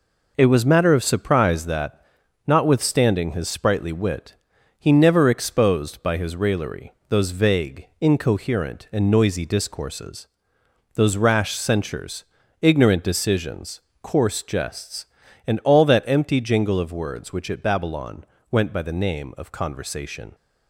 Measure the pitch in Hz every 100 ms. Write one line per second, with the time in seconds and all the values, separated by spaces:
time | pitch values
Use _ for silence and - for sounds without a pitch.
0 | _ _ _ - 131 123 123 165 175 143
1 | - 113 - 135 101 82 82 78 71 _
2 | _ _ _ _ - 156 143 135 - -
3 | 120 90 85 82 82 - 110 98 85 82
4 | 101 73 - _ _ _ _ _ 151 147
5 | 165 170 139 117 - - 107 85 73 -
6 | 90 85 85 85 101 92 71 50 - _
7 | _ 104 95 90 107 95 71 67 - _
8 | 156 147 127 101 - 113 73 58 - 107
9 | 101 107 107 90 82 104 - - 69 -
10 | - - - _ _ _ _ _ _ -
11 | 107 101 113 110 98 - - 107 - 67
12 | - - _ _ _ _ 160 151 117 92
13 | 92 87 - 95 80 50 - - _ _
14 | - 160 110 - - 90 64 - - -
15 | - _ _ _ - 110 139 147 151 117
16 | 120 139 147 135 113 110 104 95 82 85
17 | 76 60 - 92 - 80 110 98 87 78
18 | 62 50 - _ _ 117 104 92 82 85
19 | 98 76 69 - 76 - 82 65 64 76
20 | 71 - 53 _ _ _